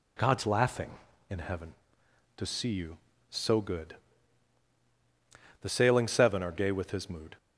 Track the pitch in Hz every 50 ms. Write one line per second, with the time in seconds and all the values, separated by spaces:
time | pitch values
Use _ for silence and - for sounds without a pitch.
0 | _ _ _ - 113 120 - - - 107 104 104 123 123 - - 82 76 - -
1 | - _ _ _ _ _ 98 85 82 - 92 82 82 82 - _ _ _ _ _
2 | _ _ _ _ _ _ _ - 101 - - - - 123 107 95 85 80 82 -
3 | _ _ _ _ _ _ - - - - 113 110 101 95 90 82 78 80 - -
4 | _ _ _ _ _ _ _ _ _ _ _ _ _ _ _ _ _ _ _ _
5 | _ _ _ _ _ _ - - - - - _ - 98 - - 127 123 123 123
6 | 117 110 - - 127 113 95 95 90 87 82 - 101 98 98 95 90 - - 95
7 | - - 90 80 78 80 - _ _ _ _